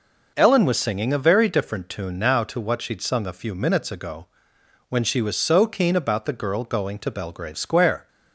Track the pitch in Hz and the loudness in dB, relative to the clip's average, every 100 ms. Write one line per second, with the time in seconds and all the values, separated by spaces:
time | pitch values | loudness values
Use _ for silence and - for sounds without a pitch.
0 | _ _ _ - 196 269 156 117 - 98 | _ _ _ 4 6 6 4 2 -2 -2
1 | 117 139 143 202 220 165 - 101 87 - | 0 2 4 4 4 0 -2 -8 -6 -6
2 | 92 90 113 131 110 123 104 120 - 98 | -6 0 2 2 -2 -6 -4 -4 -4 -8
3 | - 123 95 - 117 92 135 190 - 90 | -2 -2 -2 -6 -8 -2 -2 -2 -4 -8
4 | 87 80 - _ _ _ _ _ _ 123 | -8 -10 -14 _ _ _ _ _ _ -2
5 | 113 131 107 101 - 165 226 - 175 185 | 0 -2 -2 -4 2 4 4 0 0 0
6 | 127 107 - 123 104 104 123 113 98 104 | 0 -2 -4 -6 -4 -4 -2 -4 -4 -6
7 | 135 104 85 85 82 71 - 170 175 80 | -6 -6 -10 -10 -10 -10 -2 2 2 0
8 | _ _ _ | _ _ _